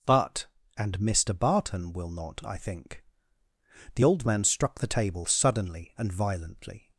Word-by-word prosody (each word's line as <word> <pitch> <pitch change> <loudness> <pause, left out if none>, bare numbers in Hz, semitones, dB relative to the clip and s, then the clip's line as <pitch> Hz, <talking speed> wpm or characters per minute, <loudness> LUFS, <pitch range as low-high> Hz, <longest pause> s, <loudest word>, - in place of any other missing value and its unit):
But"" 130 0 +3 0.3
And 100 -3 -4
Mister 110 +1 +3
Barton 90 - 0
will 85 -1 -8
not, 80 -1 -10
I - - -8
think" - - -11 0.9
The 125 - +5
old 160 -2 +5
man 105 -3 +1
struck - - +3
the - - -2
table 95 -6 -2
suddenly 90 - +2
and 115 -3 -3
violently. 90 -3 -6
100 Hz, 145 wpm, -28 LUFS, 85-115 Hz, 0.9 s, The